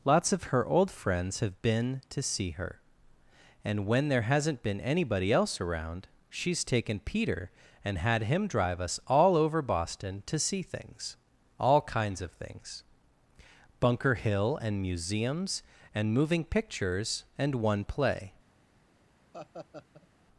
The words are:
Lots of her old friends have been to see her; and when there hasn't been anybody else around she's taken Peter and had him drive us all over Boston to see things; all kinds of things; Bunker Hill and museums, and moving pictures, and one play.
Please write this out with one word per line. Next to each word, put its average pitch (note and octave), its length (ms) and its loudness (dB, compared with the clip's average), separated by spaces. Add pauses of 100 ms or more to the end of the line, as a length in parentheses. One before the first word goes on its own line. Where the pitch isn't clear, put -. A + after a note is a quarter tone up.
Lots D3+ 300 6
of F#3 120 -2
her B2+ 200 2
old F3+ 240 4
friends F2+ 520 -2
have F#2+ 200 -4
been A#2+ 480 2
to C#3 140 -4
see - 280 -2
her; - 280 -8 (840)
and G#2 220 -2
when B2 220 2
there B2+ 160 2
hasn't C#3+ 400 0
been G2+ 180 -2
anybody A2 500 0
else F#3 300 2
around E2+ 460 -4 (200)
she's - 360 -4
taken A2+ 360 0
Peter G2+ 520 -4 (340)
and G2+ 140 -2
had A2+ 240 2
him E3+ 240 0
drive F2+ 340 0
us F2 240 -4
all E3 320 6
over D#3 240 2
Boston G2 640 -4
to D#3 140 -4
see F#3+ 240 -2
things; - 540 -12 (420)
all C#3 220 6
kinds G#2 380 -2
of F2 120 -8
things; - 520 -14 (960)
Bunker B2 360 2
Hill G#2 440 0
and G#2 220 -2
museums, G#2+ 800 -2 (320)
and G#2+ 220 0
moving D#3 300 0
pictures, G2+ 800 -2 (120)
and C#3 160 0
one G#2+ 320 0
play. F#2+ 480 -2 (2000)